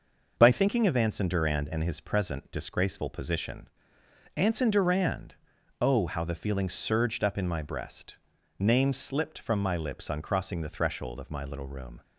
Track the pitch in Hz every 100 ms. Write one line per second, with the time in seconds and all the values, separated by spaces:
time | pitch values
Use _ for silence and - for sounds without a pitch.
0 | _ _ _ _ 120 - 202 240 214 127
1 | 110 - 92 87 78 73 73 80 82 76
2 | - 104 101 69 - - - - 92 -
3 | 76 - 71 85 - 55 - _ _ _
4 | _ _ - - 202 226 247 202 180 185
5 | 175 58 55 - _ _ _ _ 127 127
6 | 90 87 82 87 104 98 92 - - 113
7 | 117 - 104 107 90 82 73 69 50 -
8 | - - _ _ _ _ 101 123 135 135
9 | - 139 151 - - 104 101 87 76 -
10 | - 76 - 95 - 85 78 - 80 -
11 | 65 62 - 73 69 69 67 69 64 58
12 | _